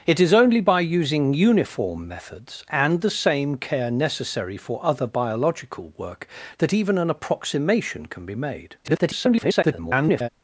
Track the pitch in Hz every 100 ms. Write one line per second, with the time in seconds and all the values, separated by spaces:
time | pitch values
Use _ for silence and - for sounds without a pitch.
0 | - 160 175 208 247 233 196 180 170 175
1 | 147 151 139 143 214 214 131 - 95 85
2 | 82 90 - 87 120 - - 143 143 170
3 | 208 - 185 143 143 135 - 139 120 120
4 | 151 - 127 - 92 98 - 117 170 135
5 | 120 123 120 113 147 - - - 82 -
6 | 92 90 - - - - 160 208 196 190
7 | 165 160 - 170 - 147 151 226 - -
8 | 78 - 90 104 143 113 - - - 156
9 | 170 - 254 233 - - 160 107 85 131
10 | 156 147 120 _